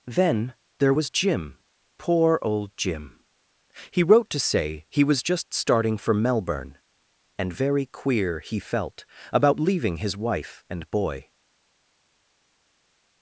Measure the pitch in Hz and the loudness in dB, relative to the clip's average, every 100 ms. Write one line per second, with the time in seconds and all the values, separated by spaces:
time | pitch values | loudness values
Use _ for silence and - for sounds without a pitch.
0 | - 120 185 113 123 - _ _ 139 139 | -2 0 2 2 -2 -8 _ _ 2 2
1 | 147 - 190 123 76 69 _ _ _ _ | 0 -2 0 0 -4 -14 _ _ _ _
2 | - 170 165 160 110 107 101 - 98 78 | 0 4 4 2 0 -2 -4 -4 -4 -4
3 | 73 _ _ _ _ _ _ - - - | -10 _ _ _ _ _ _ -20 -4 0
4 | 165 220 220 147 - 95 78 78 - 143 | 6 6 4 -4 -2 -2 -2 -8 -4 0
5 | 143 139 - 180 - - - 117 110 110 | 2 2 0 -4 -4 -6 0 2 2 -2
6 | - 104 120 120 85 73 65 69 _ _ | 0 0 2 0 -2 -6 -8 -18 _ _
7 | _ _ _ - 92 87 135 143 135 - | _ _ _ -6 -6 -2 0 0 -4 -4
8 | 139 117 92 80 - 107 - 117 80 - | 0 0 0 -4 -6 -6 -4 -4 -4 -10
9 | - - - - 143 147 160 185 113 80 | -20 -20 -4 2 2 2 0 0 -2 -2
10 | 104 92 113 90 - - _ 87 - 107 | -4 -4 -4 -4 -6 -18 _ -10 -4 -2
11 | 90 69 - _ _ _ _ _ _ _ | -2 -4 -12 _ _ _ _ _ _ _
12 | _ _ _ _ _ _ _ _ _ _ | _ _ _ _ _ _ _ _ _ _
13 | _ _ | _ _